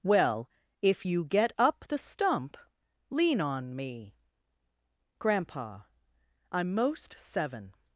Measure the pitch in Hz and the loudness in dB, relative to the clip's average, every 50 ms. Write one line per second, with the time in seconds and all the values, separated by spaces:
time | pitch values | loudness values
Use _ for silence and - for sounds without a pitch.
0 | - 185 208 196 156 127 110 110 117 _ _ _ _ _ _ _ - 196 196 - | 4 6 6 6 6 4 2 -2 -6 _ _ _ _ _ _ _ 2 2 2 2
1 | - 185 175 175 165 139 175 202 220 240 - - 240 294 - _ - - 302 277 | -2 -2 0 0 0 2 2 2 2 2 2 2 2 2 2 _ -6 -6 -6 -6
2 | - - - - 392 392 285 156 127 139 - - - _ _ _ _ _ _ _ | -6 -10 -4 0 0 2 2 0 -2 -8 -14 -20 -20 _ _ _ _ _ _ _
3 | _ _ - 294 339 339 294 208 156 143 135 131 127 127 127 131 135 131 123 117 | _ _ 0 2 2 4 4 2 0 0 -2 -4 -6 -8 -8 -8 -8 -8 -8 -10
4 | 107 101 _ _ _ _ _ _ _ _ _ _ _ _ _ _ _ _ _ _ | -14 -16 _ _ _ _ _ _ _ _ _ _ _ _ _ _ _ _ _ _
5 | _ _ _ _ - 214 208 196 170 - - 139 120 110 101 101 - _ _ _ | _ _ _ _ 0 2 2 2 -2 -4 -8 -8 -8 -8 -10 -14 -16 _ _ _
6 | _ _ _ _ _ _ _ _ _ _ - 180 180 180 190 214 240 285 311 - | _ _ _ _ _ _ _ _ _ _ -4 -2 -2 0 0 0 0 0 -2 -4
7 | - - - - - - - 196 156 139 123 110 98 95 - _ _ _ _ | -12 -16 -18 -18 -18 -6 -4 -4 -4 -4 -6 -12 -12 -14 -20 _ _ _ _